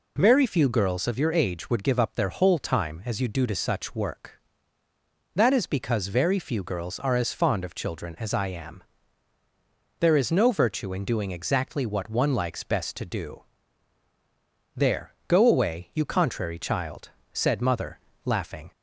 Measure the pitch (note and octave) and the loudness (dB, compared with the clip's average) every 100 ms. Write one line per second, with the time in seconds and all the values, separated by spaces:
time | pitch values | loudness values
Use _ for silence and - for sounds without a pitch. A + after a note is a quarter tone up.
0 | _ - F#3+ C4+ C4+ F3 C#3 A2+ G2 F2+ | _ 2 6 6 4 4 4 4 2 0
1 | - A2+ D#3 D#3+ G#2+ F2 - A#2 C3+ A#2+ | -2 0 0 2 0 -2 -2 0 2 2
2 | A2+ - G2 - F#3+ E3+ - A#2+ D#2+ D#2 | 0 0 -2 2 2 2 0 -2 -2 -6
3 | A2+ G#2+ B2 C3+ A#2+ G2+ - G2 - A2 | -6 -4 -2 0 -2 -2 -2 -4 -4 -4
4 | G2 - - - _ _ _ _ _ _ | -4 -6 -18 -20 _ _ _ _ _ _
5 | _ _ _ E3+ A#3+ C4+ - C#3 - A2+ | _ _ _ 2 2 2 0 -4 0 -2
6 | F#2 A2 E3 G3 - A2 F2+ F2 F2 - | 0 0 2 0 -2 -4 -4 -6 -6 -4
7 | C3+ B2 A#2+ - D#3+ G#2+ F2 - F#2 E2 | -2 0 -2 0 0 2 -4 -6 -6 -6
8 | F2 E2 A2 A2+ G2 F2 D#2+ G#2 _ _ | -10 -8 -4 -2 -2 -6 -10 -16 _ _
9 | _ _ _ _ _ _ _ _ _ _ | _ _ _ _ _ _ _ _ _ _
10 | E3+ D3+ B2+ E3 A#3+ G#3 A#2+ - G2+ F#2 | 4 4 2 4 4 4 0 0 -6 -4
11 | G2 A2+ G2 F2+ - C3+ C3 D3 A#2+ G2+ | -2 -2 -2 -6 -2 -2 0 -4 -2 -2
12 | F#2 A2 D3 B2 F2 - - G2 - - | -2 0 0 0 -2 -6 -2 -2 -2 -10
13 | F2+ G#2+ D#2 - _ _ _ _ _ _ | -6 -6 -6 -10 _ _ _ _ _ _
14 | _ _ _ _ _ _ _ B2 C3+ F2 | _ _ _ _ _ _ _ 0 0 0
15 | - _ _ F3 A#3+ D3+ F#2 E2 - - | -6 _ _ 6 6 4 2 -2 -6 -4
16 | D3 - D#3 - F2 E2+ - G2 E2 - | 0 2 0 0 -6 -6 -2 -2 -2 -10
17 | - _ _ - D3+ G#2+ B2 A#2 D2+ - | -18 _ _ -4 -2 0 0 0 -4 -10
18 | _ _ B2+ G#2+ F2+ E2 D#2+ _ | _ _ -4 -2 -4 -12 -16 _